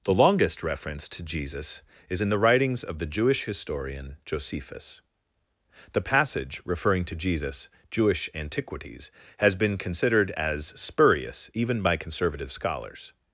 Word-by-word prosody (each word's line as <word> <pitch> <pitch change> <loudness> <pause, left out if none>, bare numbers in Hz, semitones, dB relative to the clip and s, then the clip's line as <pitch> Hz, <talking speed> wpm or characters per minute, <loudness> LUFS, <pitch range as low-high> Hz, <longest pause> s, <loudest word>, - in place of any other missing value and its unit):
The - - +2
longest - - +5
reference 75 -1 -5
to - - -5
Jesus 80 -4 -4 0.3
is 90 +2 -1
in 105 - +1
the 105 0 +1
writings 125 +3 +4
of 80 - -8
the 85 - -4
Jewish 115 - +2
historian, 70 - -5
Josephus. - - -6 0.9
The - - +1
passage 65 +1 +1
referring 90 +1 +1
to 85 - -7
Jesus 80 -5 -2 0.2
"Jewish 110 -2 +2
Antiquities" 75 -1 -6 0.3
has 105 -2 +5
been 100 0 +1
considered 100 +3 +2
as 75 -3 0
spurious - - +4
even 115 -1 -1
by 85 -3 +3
conservative 80 -1 -1
scholars. - - -6
90 Hz, 135 wpm, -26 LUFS, 75-105 Hz, 0.9 s, longest